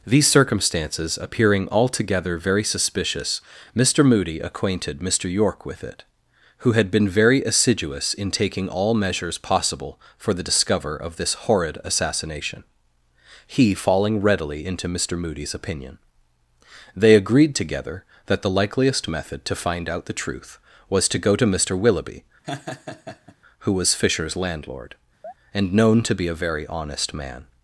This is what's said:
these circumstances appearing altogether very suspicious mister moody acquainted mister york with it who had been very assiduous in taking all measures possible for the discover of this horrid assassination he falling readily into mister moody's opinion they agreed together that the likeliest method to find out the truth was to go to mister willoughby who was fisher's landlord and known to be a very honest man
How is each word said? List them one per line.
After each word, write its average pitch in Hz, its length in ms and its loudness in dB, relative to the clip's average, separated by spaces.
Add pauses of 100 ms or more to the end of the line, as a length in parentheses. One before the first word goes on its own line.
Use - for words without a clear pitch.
these 143 220 4
circumstances 85 920 2
appearing 101 480 2
altogether 95 680 0
very 98 260 0
suspicious - 760 -4 (360)
mister 135 280 4
moody 95 360 4
acquainted 87 640 -6
mister 92 260 -2
york 95 360 -2
with - 200 -12
it - 200 -14 (560)
who 127 120 2
had 107 180 2
been 104 180 2
very 110 360 4
assiduous - 720 0
in 98 160 -4
taking 95 360 -2
all 101 280 0
measures 90 420 -2
possible - 640 -2 (180)
for - 160 -2
the 90 100 -4
discover 85 520 0
of 82 220 -10
this - 180 -2
horrid 85 480 0
assassination 78 800 -6 (840)
he 107 280 4
falling 104 460 0
readily 80 460 0
into 90 220 -6
mister 87 300 -4
moody's 76 360 -8
opinion 73 440 -10 (960)
they 110 180 8
agreed 131 400 6
together 78 500 -6 (220)
that 98 160 0
the 101 80 0
likeliest 107 580 0
method 78 380 -8
to 98 100 -4
find 87 320 -4
out 87 180 -6
the 110 80 -10
truth - 440 -10 (300)
was 95 220 2
to - 80 -2
go 101 180 4
to 123 100 2
mister 95 300 2
willoughby 98 480 0 (1400)
who 104 140 -2
was 90 200 0
fisher's - 440 0
landlord 73 580 -8 (600)
and 98 180 0
known 110 300 6
to 113 120 0
be 90 120 -2
a 85 80 -4
very 80 320 -4
honest 78 480 -8
man 65 320 -12 (180)